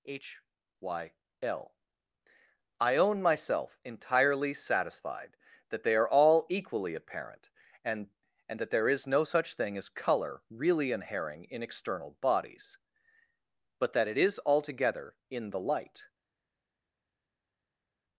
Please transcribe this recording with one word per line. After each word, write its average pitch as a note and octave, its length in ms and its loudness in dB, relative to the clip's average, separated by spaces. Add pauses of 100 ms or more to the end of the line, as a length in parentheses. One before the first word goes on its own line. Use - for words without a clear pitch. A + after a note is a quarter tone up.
H - 360 -12 (380)
Y E2+ 320 -6 (300)
L. G#2+ 340 -6 (1040)
I B2 160 4
own G3 260 4
myself D3 640 2
entirely C#3 680 2
satisfied, E2 840 -4 (320)
that A2 140 -6
they A2 120 2
are A2+ 140 4
all D#3 400 6
equally A2 460 -2
apparent, C2+ 540 -10 (340)
and G#2+ 260 -6 (400)
and A2+ 100 -8
that A2 120 -4
there A2+ 180 2
is C3+ 160 0
no C#3 180 2
such E3 300 -2
thing G2+ 240 -4
as F#2+ 100 -8
colour E2 640 -2
really C#3+ 420 0
inhering F2 540 -6
in A#2 180 -8
external E2+ 580 -8
bodies, - 580 -2 (1000)
but B2 140 -2
that A2+ 140 2
it G#2+ 100 -2
is F#3+ 260 2
altogether B2+ 760 0 (120)
in A#2 220 -6
the F#2+ 80 -4
light. A#2+ 500 -4 (2000)